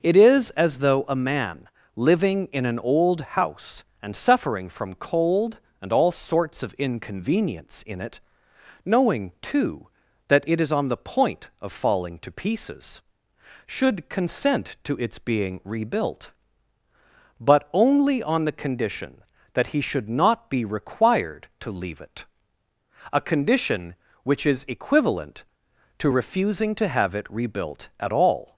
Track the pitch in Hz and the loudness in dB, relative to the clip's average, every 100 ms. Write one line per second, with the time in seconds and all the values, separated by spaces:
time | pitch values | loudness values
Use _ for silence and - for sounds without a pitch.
0 | 165 175 226 269 226 - 165 131 139 135 | 6 8 10 8 2 0 0 2 2 2
1 | 135 135 127 143 104 78 - _ _ - | 0 -2 0 -2 -2 -8 -18 _ _ 0
2 | 127 170 196 196 185 139 127 117 123 147 | 2 4 2 0 -4 -2 -2 -2 0 2
3 | 175 175 131 - 80 76 - - _ _ | 2 0 -4 -2 -2 -4 -18 -18 _ _
4 | 104 104 - 247 147 104 90 - 98 92 | -12 -2 4 4 2 -4 -6 -8 -10 -10
5 | - 165 165 190 226 - _ _ 190 117 | -4 0 2 0 -2 -8 _ _ 0 2
6 | 175 - - 170 170 - 113 - 139 117 | 2 0 -2 -2 -2 -6 -10 -6 -4 -4
7 | - 98 92 190 196 85 - - - 92 | -8 -8 -2 0 0 -6 -12 -18 -12 -10
8 | 110 - _ _ _ _ - - 175 233 | -10 -12 _ _ _ _ -20 -14 0 2
9 | 254 123 95 _ - 294 233 73 - _ | 2 0 -4 _ -4 -2 -2 -4 -16 _
10 | _ _ _ 143 151 165 151 147 139 120 | _ _ _ 2 4 -2 2 0 0 -4
11 | - - 233 87 - _ 98 - 120 98 | -4 0 0 0 -16 _ -12 -2 0 0
12 | 87 85 - - 208 220 - 69 - - | -2 -10 -14 -8 -6 -6 -8 -14 -14 -18
13 | _ _ _ _ - - - - 262 196 | _ _ _ _ -20 -20 -16 0 2 0
14 | - - 175 - 285 233 85 - - 143 | -6 -4 -4 -2 0 0 -4 -12 -6 -4
15 | 117 - - 113 95 92 101 113 110 208 | -4 -6 -4 -2 -2 -4 -8 -8 -4 -4
16 | 151 73 - _ _ _ _ _ _ _ | -4 -6 -20 _ _ _ _ _ _ _
17 | _ _ _ _ 117 143 - 175 247 285 | _ _ _ _ 4 4 4 2 4 4
18 | 277 262 156 160 156 - 139 120 107 - | 2 0 0 0 -2 -4 -6 -2 -4 -4
19 | 73 64 _ _ _ - 123 147 - 139 | -12 -16 _ _ _ -2 0 -2 -2 -4
20 | 107 120 190 - _ 131 107 104 - - | -2 2 2 2 _ -4 -2 -6 -8 2
21 | 226 214 85 73 - _ 120 95 90 76 | 4 4 -2 -10 -20 _ -10 -8 -8 -10
22 | 73 - - _ _ _ _ _ _ _ | -16 -18 -20 _ _ _ _ _ _ _
23 | - 143 - 151 147 254 - 101 85 - | -4 -4 0 0 2 2 0 -4 -6 -16
24 | _ _ - 143 151 131 - 123 - 302 | _ _ -2 0 2 0 -4 -12 2 2
25 | 220 90 76 - _ _ _ _ _ _ | 2 -2 -6 -16 _ _ _ _ _ _
26 | 147 127 - 185 196 196 220 214 196 123 | 0 0 0 -2 -2 0 -4 -2 -2 0
27 | 98 101 - 110 117 101 82 71 - - | 0 -2 -6 -6 -4 -4 -6 -8 -20 -8
28 | 101 117 180 73 - | -4 2 2 0 -8